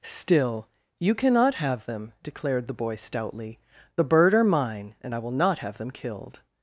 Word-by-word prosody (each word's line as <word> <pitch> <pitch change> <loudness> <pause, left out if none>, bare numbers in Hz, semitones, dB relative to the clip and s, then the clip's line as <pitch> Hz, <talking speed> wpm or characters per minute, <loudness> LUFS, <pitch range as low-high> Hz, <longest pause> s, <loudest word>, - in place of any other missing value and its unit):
"Still, 145 - 0 0.3
you 190 +5 +3
cannot 260 +2 +4
have 130 -8 -3
them," 110 -1 -9
declared 135 -5 -4
the 135 - -6
boy 115 -2 -4
stoutly, 110 0 -8 0.4
"the 165 - +3
bird 165 +4 +6
are 225 +1 +6
mine, 110 - 0
and 125 -2 -7
I 115 - -3
will 120 +1 -7
not 170 +7 +2
have 100 +2 -8
them 115 +3 -8
killed." 120 -7 -11
125 Hz, 180 wpm, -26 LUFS, 110-170 Hz, 0.4 s, bird